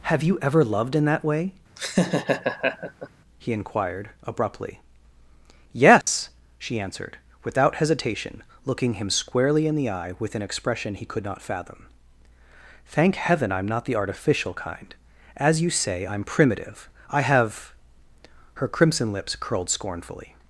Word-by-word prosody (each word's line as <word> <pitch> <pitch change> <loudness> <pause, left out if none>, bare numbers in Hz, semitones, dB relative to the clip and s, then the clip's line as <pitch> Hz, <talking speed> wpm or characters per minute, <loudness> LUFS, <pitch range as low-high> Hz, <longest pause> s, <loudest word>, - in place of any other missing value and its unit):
"Have 160 -2 +1
you 185 +4 +3
ever 155 +3 +4
loved 110 +6 -2
in 150 -1 +4
that 155 +2 +1
way?" 160 +5 -1 1.8
he 120 - -6
inquired, 105 -3 -4
abruptly. - - -6 0.9
"Yes," - - +7 0.3
she 110 - -6
answered, 95 -3 -9 0.3
without - - +2
hesitation, 150 -10 -2 0.2
looking 125 -2 -1
him 100 -1 -7
squarely 140 +10 +2
in 155 - 0
the 140 -5 -1
eye 90 -2 -7
with 110 0 -5
an 110 - -4
expression 110 +1 -4
he 95 - -11
could - - -7
not - - -8
fathom. - - -9 1.0
"Thank 180 +6 +3
Heaven, 170 - +1
I'm 95 +1 -2
not 115 +2 -3
the - - -1
artificial 100 -1 -1
kind! - - -11 0.4
As 155 +3 +3
you 175 0 +1
say, 100 - 0
I'm 100 +1 -6
primitive. - - +1 0.2
I 145 +1 +2
have!" 125 -6 +2 0.8
Her - - -3
crimson 155 -10 +2
lips 95 - -4
curled 90 -1 -5
scornfully. 90 -4 -5
120 Hz, 140 wpm, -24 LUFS, 100-155 Hz, 1.8 s, Yes